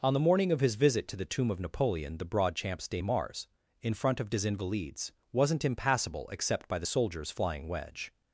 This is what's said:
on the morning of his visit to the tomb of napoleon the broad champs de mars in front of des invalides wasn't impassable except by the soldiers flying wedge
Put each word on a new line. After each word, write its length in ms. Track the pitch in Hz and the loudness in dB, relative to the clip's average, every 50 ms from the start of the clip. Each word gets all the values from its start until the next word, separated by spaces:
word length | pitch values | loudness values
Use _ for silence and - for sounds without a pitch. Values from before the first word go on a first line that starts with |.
| - | 4
on 120 | 131 139 | 4 4
the 40 | 139 | 4
morning 320 | 151 165 180 196 196 180 | 6 6 6 6 4 2
of 100 | 165 127 | 4 4
his 120 | 139 123 107 | 4 2 4
visit 340 | 107 139 147 120 107 - - | 6 4 6 6 4 -2 -2
to 60 | - | -6
the 100 | 92 92 | -6 -6
tomb 260 | - - - 127 113 | -4 0 0 2 0
of 80 | 98 90 | 0 -2
napoleon 580 | 90 78 - - 139 120 92 80 76 69 82 | -4 -6 -2 0 0 2 2 0 -2 -4 -6
the 80 | 82 90 | -6 -6
broad 300 | 87 110 104 95 90 82 | -2 2 2 2 2 0
champs 320 | - - 98 92 78 - | -2 -4 -4 -4 -6 -6
de 160 | - 110 90 | -6 -4 -2
mars 460 | 90 104 123 104 65 52 - - - _ _ _ _ _ _ _ | 0 0 0 0 0 -4 -8 -12 -12 _ _ _ _ _ _ _
in 120 | - 117 110 | -4 -4 -2
front 280 | - - 131 127 - | 2 2 0 2 0
of 80 | 123 101 | -2 -2
des 180 | 117 104 98 | 0 0 0
invalides 640 | 104 104 95 98 90 107 107 85 69 - - - - _ _ _ _ - | 0 -2 -2 -2 -2 -2 -2 -4 -6 -8 -10 -12 -12 _ _ _ _ 2
wasn't 320 | 123 143 143 165 147 - | 2 4 4 2 0 0
impassable 640 | 139 120 - - 135 131 113 - - 73 76 65 - | 0 0 0 2 2 2 2 0 -4 -6 -8 -8 -8
except 380 | 98 - - - 110 - - _ | -8 -6 -2 -2 -2 -2 -2 _
by 100 | 95 85 | -4 -4
the 80 | 85 | -4
soldiers 460 | - - 135 120 101 85 82 76 - | -2 0 0 0 0 -2 -6 -8 -8
flying 400 | - - 101 87 78 73 71 80 | -4 -2 -2 -2 -2 -4 -6 -6
wedge 420 | 87 78 71 76 - - - - _ _ _ _ | -6 -6 -6 -8 -10 -12 -12 -12 _ _ _ _